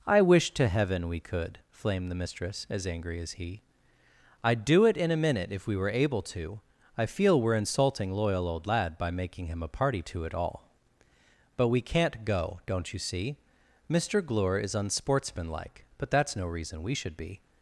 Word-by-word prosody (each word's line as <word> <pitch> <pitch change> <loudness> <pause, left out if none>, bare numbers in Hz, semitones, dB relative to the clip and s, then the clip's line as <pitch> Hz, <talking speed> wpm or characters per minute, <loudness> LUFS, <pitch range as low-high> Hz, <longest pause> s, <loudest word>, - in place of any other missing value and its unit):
"I 205 0 +8
wish 175 -1 +7
to 135 -4 +4
heaven 95 -6 0
we 85 0 -4
could!" 85 0 -6
flamed 95 -4 -3
the 90 0 -5
Mistress, 90 +2 -6
as 95 -2 -4
angry 85 -1 -6
as 85 - -7
he. 95 +2 -11 0.8
"I'd 115 -2 +2
do 180 - +8
it 225 - +6
in 170 -1 +1
a 165 - +2
minute 135 - +1
if 100 +2 -8
we 105 - 0
were 95 +2 0
able 125 +3 +1
to. 90 +5 -9 0.3
I 115 - +1
feel 185 - +4
we're 115 0 +3
insulting 110 -2 +1
loyal 95 -4 0
old 80 -1 -5
Lad 100 -7 0
by 85 0 -3
making 90 0 -6
him 85 0 -7
a 80 - -5
party 130 0 0
to 85 -1 -7
it 80 - -7
all. - - -5 0.9
But 125 - +4
we 125 +1 +3
can't 160 -9 +1
go. 90 -4 -2
Don't 90 -4 -4
you - - -6
see? 105 +11 -4 0.5
Mister 170 +5 +2
Glure 100 - 0
is 100 0 -3
unsportsmanlike, 100 - -2
but - - -6
that's 145 -1 +3
no 90 -3 -4
reason 80 -2 -7
we 125 +10 -3
should 95 - -4
be. 80 +5 -11
100 Hz, 195 wpm, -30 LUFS, 90-135 Hz, 0.9 s, I